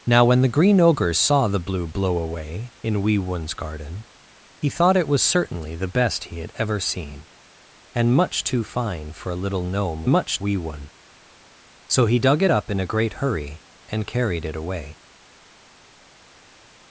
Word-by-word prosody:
Now 120 Hz, 0 st, +7 dB
when 125 Hz, +1 st, +5 dB
the 130 Hz, -, +5 dB
Green 180 Hz, +9 st, +5 dB
Ogre 155 Hz, -, +4 dB
saw 135 Hz, -, +4 dB
the 100 Hz, -1 st, -1 dB
blue 90 Hz, 0 st, -4 dB
blow 90 Hz, +2 st, -1 dB
away 85 Hz, +7 st, -7 dB
in 105 Hz, -3 st, -1 dB
Wee 105 Hz, +1 st, +2 dB
Wun's 90 Hz, -5 st, -4 dB
garden 80 Hz, +7 st, -10 dB, 0.6 s
he 145 Hz, -, +1 dB
thought 175 Hz, +6 st, +3 dB
it 180 Hz, -4 st, +2 dB
was 140 Hz, -2 st, +3 dB
certainly 85 Hz, -, +1 dB
the 95 Hz, +3 st, -4 dB
best 120 Hz, +5 st, 0 dB
he 85 Hz, -, -12 dB
had 80 Hz, -, -10 dB
ever 110 Hz, -1 st, -2 dB
seen, 75 Hz, -6 st, -4 dB, 0.7 s
and 120 Hz, 0 st, +3 dB
much 180 Hz, +6 st, +2 dB
too 125 Hz, -3 st, 0 dB
fine 95 Hz, -11 st, -5 dB
for 85 Hz, +3 st, -8 dB
a -, -, -4 dB
little 95 Hz, 0 st, -3 dB
gnome 90 Hz, -4 st, -4 dB
much -, -, +2 dB
Wee 100 Hz, 0 st, -1 dB
Wun. 75 Hz, -4 st, -9 dB, 1.0 s
So 125 Hz, -, +4 dB
he 120 Hz, +2 st, +3 dB
dug 140 Hz, +8 st, +4 dB
it 185 Hz, -, +5 dB
up 160 Hz, -, +1 dB
in 100 Hz, -, -2 dB
a 95 Hz, -, -1 dB
great 110 Hz, +3 st, -1 dB
hurry 80 Hz, -, -4 dB, 0.2 s
and 110 Hz, -1 st, -4 dB
carried 110 Hz, -9 st, -2 dB
it 80 Hz, -1 st, -6 dB
away. 80 Hz, -3 st, -8 dB
100 Hz, 175 wpm, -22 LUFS, 85-120 Hz, 1.0 s, Now